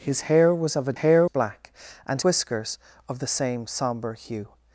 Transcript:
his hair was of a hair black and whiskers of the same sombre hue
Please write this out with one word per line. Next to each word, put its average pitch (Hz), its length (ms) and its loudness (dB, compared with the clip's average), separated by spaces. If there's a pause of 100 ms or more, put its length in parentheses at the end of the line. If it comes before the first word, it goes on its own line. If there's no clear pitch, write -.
his 139 200 -4
hair 165 300 6
was 165 240 -2
of 135 120 -2
a 139 80 -4
hair 165 300 6
black 123 480 -4 (320)
and 131 180 -4
whiskers 123 540 -2 (320)
of 127 80 -6
the 131 80 -6
same 123 400 -4
sombre 117 500 -4
hue 107 320 -10 (260)